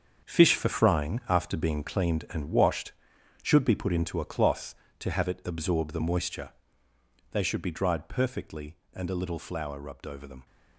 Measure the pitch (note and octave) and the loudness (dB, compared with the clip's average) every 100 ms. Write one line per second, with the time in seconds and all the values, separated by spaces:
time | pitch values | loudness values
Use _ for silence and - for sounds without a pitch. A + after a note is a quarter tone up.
0 | _ _ - - E3 - - - G#2+ D#2+ | _ _ -4 6 6 6 -2 4 4 4
1 | D2 - - F2+ - E2 E2 D2+ D2 - | 0 -4 2 0 2 -2 0 0 -2 0
2 | E2+ D#2+ - E2 D2 A2+ F#2 - - _ | 2 0 -2 -6 -2 2 2 2 -12 _
3 | _ _ _ _ - D3 C#3 A2 - E2+ | _ _ _ _ 2 4 4 0 2 0
4 | E2 E2+ D2+ - G2+ C#2 - - _ _ | 0 -4 -6 2 2 2 -8 -18 _ _
5 | - F#2 F2+ F2+ - E2 D#2 E2 D2+ D#2 | -4 -2 -2 -2 -6 -4 0 0 0 -2
6 | E2 F2 - - C#2 _ _ _ _ _ | 0 -2 -2 -10 -12 _ _ _ _ _
7 | _ _ _ G#2+ F#2+ G2+ F2+ D#2+ F#2+ E2 | _ _ _ -4 -2 -2 -4 -2 0 0
8 | - - B2+ - - D#2 D2+ - _ - | -2 -2 -2 -2 -8 -10 -10 -14 _ -6
9 | F2 F2+ F2+ E2 - E2+ D2+ C#2+ C#2+ C#2 | -4 -2 -2 -4 -4 -6 -4 -6 -10 -10
10 | D2+ C#2+ C#2 C2+ - _ _ | -10 -10 -12 -16 -18 _ _